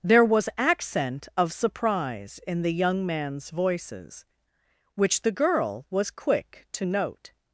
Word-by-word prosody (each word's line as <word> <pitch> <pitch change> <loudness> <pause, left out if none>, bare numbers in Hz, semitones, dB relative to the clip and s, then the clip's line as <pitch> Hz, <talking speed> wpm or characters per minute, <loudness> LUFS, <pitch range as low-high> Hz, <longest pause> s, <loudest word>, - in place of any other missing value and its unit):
There 230 +5 +9
was 220 -2 +3
accent 145 - 0
of 175 -2 +2
surprise 180 - -2
in 170 -2 -2
the 170 -1 +1
young 185 +2 +1
man's 145 -4 -5
voices, 175 - -4 0.7
which 200 -2 +3
the 225 - +2
girl 250 - 0
was 195 +2 0
quick - - -3
to 195 - -3
note. 195 0 -3
180 Hz, 135 wpm, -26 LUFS, 155-215 Hz, 0.7 s, There